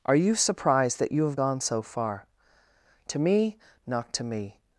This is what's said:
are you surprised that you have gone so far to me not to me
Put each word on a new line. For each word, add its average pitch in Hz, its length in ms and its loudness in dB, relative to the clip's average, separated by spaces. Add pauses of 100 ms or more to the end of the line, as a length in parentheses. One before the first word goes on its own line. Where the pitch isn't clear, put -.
are 135 100 4
you 185 200 4
surprised 135 640 2
that - 120 0
you 151 140 2
have 143 120 -2
gone 135 280 0
so 113 240 -2
far 110 440 -6 (800)
to - 100 -6
me 208 380 2 (300)
not 120 280 -4
to 120 100 -4
me 107 340 -8 (200)